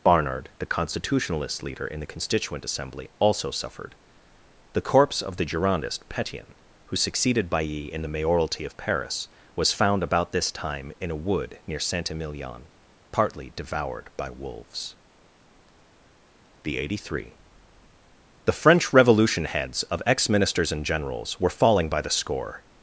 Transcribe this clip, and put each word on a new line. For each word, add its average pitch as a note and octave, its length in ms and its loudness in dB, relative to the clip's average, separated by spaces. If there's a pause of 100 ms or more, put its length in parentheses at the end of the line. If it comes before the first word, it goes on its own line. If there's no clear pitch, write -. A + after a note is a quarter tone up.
Barnard, C#2+ 540 4
the - 80 -6
Constitutionalist E2 960 -2
leader C2+ 240 -8
in D#2 140 -8
the D2+ 80 -8
Constituent - 580 -4
Assembly, C2+ 420 -8 (120)
also G2+ 320 2
suffered. - 440 -10 (800)
The F#2+ 80 0
corpse - 400 4
of F2+ 160 -8
the F2+ 80 0
Girondist, E2 540 -2 (100)
Petion, - 440 -8 (340)
who - 80 -6
succeeded G#2 540 0
Bailly D2+ 440 -2
in D#2+ 80 -6
the D#2 60 -6
mayoralty D#2 580 0
of - 120 -12
Paris, - 500 -4 (280)
was - 180 0
found G2+ 280 2
about E2+ 300 0
this F2+ 200 -2
time C#2+ 480 -8
in E2+ 120 -6
a D#2+ 40 -4
wood D#2 520 -4
near D#2 120 -6
Saint F2 300 -4
Emilion, C#2+ 600 -10 (420)
partly D2+ 440 -2
devoured C#2 600 -6
by C#2 140 -6
wolves. B1 640 -12 (1700)
The C#2 160 -4
eighty D2+ 300 -6
three C2 240 -6 (1120)
THE F2+ 60 4
FRENCH - 400 6
REVOLUTION A2+ 540 8
heads C#2 420 -4
of F2 220 -4
ex - 220 2
ministers G2 420 2
and D2+ 140 -2
generals C#2 560 -4
were F2 100 4
falling G2+ 380 4
by D2+ 140 0
the D2 80 -6
score. - 520 -4 (200)